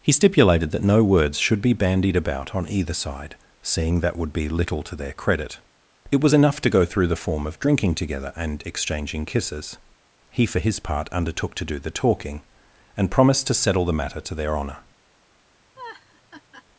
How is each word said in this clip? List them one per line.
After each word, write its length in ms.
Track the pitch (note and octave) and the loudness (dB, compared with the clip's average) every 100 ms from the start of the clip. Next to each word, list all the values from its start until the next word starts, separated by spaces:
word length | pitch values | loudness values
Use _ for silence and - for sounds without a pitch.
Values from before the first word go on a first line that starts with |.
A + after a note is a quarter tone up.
He 100 | - | 2
stipulated 600 | C#3+ G3+ D3+ G#2 E2+ D#2+ | 4 4 6 6 6 2
that 120 | - | 0
no 200 | G2 G#2+ | 4 4
words 340 | G#2+ F#2 D2 D2 | 6 4 4 0
should 240 | - G#2+ | -2 0
be 120 | B2 | 2
bandied 420 | G#2+ F#2 F#2+ G2 | 2 2 2 2
about 400 | F2 D#2 C2+ C2+ | 0 -2 -6 -6
on 120 | F#2+ F2+ | -6 -2
either 260 | G2+ E2 | -2 -2
side, 420 | - - C#2+ D2 - _ _ | -4 -6 -10 -12 -16 _ _
seeing 380 | - - D#2+ F2 | -6 -2 0 2
that 180 | E2+ E2+ | 0 -2
would 160 | D#2 | -4
be 160 | D#2+ D2+ | -4 -2
little 320 | E2 E2+ D#2 | -2 -2 -4
to 120 | - | -6
their 180 | D2 C#2+ | -10 -10
credit; 460 | - - D#2+ C#2 - _ _ _ _ - | -6 -2 -2 -2 -12 _ _ _ _ -2
it 120 | C#3 | 2
was 140 | D3 | 4
enough 280 | D3 D3 - | 6 4 4
to 80 | B2 | 2
go 160 | G2 | 4
through 240 | F2 G#2 F2 | 4 2 0
the 100 | E2 | 0
form 260 | - D#2 | -4 -4
of 140 | D2+ - | -4 -2
drinking 360 | C#3 D3 F#2+ | 0 2 2
together 360 | E2 D2+ C#2 C#2 - | 0 -4 -6 -8 -6
and 260 | E2 D2 | -6 -6
exchanging 600 | - - - D2+ D2+ D#2 | -10 -8 -6 -4 -4 -6
kisses; 520 | D#2 A#2+ - D2+ - - _ _ _ _ _ | -2 -4 -4 -10 -12 -18 _ _ _ _ _
he 160 | - A#2 | -2 0
for 140 | F2+ | 2
his 180 | A2 G2 | -2 -2
part 300 | - D2 D#2 | -4 -4 -4
undertook 440 | F2+ E2+ - F2 | -2 -2 -4 -8
to 100 | - | -6
do 160 | D2+ D2 | -6 -6
the 100 | D#2 | -6
talking, 520 | - B2 G#2 C#2+ D2 _ _ _ _ _ | -2 0 0 -4 -12 _ _ _ _ _
and 160 | - F#2+ | -2 0
promised 340 | - C3 C3+ - | 4 4 2 0
to 80 | |
settle 300 | A#2+ A2 F#2 | 0 2 2
the 80 | F2 | 0
matter 280 | D#2 C#2 - | -2 -4 -8
to 140 | - | -10
their 220 | D#2 D2+ D#2 | -6 -4 -4
honour. 280 | C#2+ C#2 _ _ _ _ _ _ _ _ _ C5+ A#4+ E4 _ _ _ D#4 _ - _ | -6 -10 _ _ _ _ _ _ _ _ _ -18 -16 -16 _ _ _ -20 _ -20 _